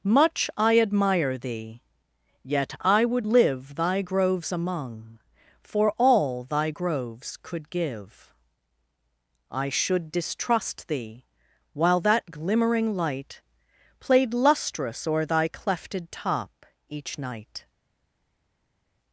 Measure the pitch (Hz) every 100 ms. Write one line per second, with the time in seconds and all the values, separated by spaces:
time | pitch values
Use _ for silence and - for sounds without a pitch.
0 | 196 240 320 - - - 220 226 220 202
1 | 196 185 139 131 131 113 110 117 _ _
2 | _ _ _ _ 131 139 135 - 185 208
3 | 233 247 214 240 180 131 135 143 170 190
4 | 185 190 185 185 - 175 175 175 131 110
5 | 113 113 _ _ _ _ _ 208 214 -
6 | 254 226 143 123 127 151 156 151 175 147
7 | 123 117 - - - 170 151 175 160 113
8 | 98 - - _ _ _ _ _ _ _
9 | _ _ _ _ _ 131 135 - - 180
10 | 160 175 - - - 226 - - - 143
11 | 110 117 _ _ _ _ _ 147 170 180
12 | 190 220 - 151 165 226 226 226 226 196
13 | 160 135 - - _ _ _ _ _ _
14 | - 262 254 240 269 302 - - 127 -
15 | 165 156 151 160 165 - - 180 - 190
16 | 170 - 202 143 101 _ - _ _ 147
17 | - - 131 117 - - _ _ _ _
18 | _ _ _ _ _ _ _ _ _ _
19 | _